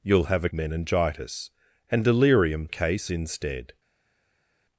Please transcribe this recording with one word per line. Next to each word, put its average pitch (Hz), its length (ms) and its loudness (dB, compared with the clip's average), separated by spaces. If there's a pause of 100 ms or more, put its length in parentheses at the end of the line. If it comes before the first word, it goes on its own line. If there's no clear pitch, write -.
You'll 92 280 4
have 87 160 0
a 90 80 0
meningitis 80 960 -2 (420)
and 117 120 0
delirium 113 640 4
case 90 440 -4
instead. 78 640 -6 (1040)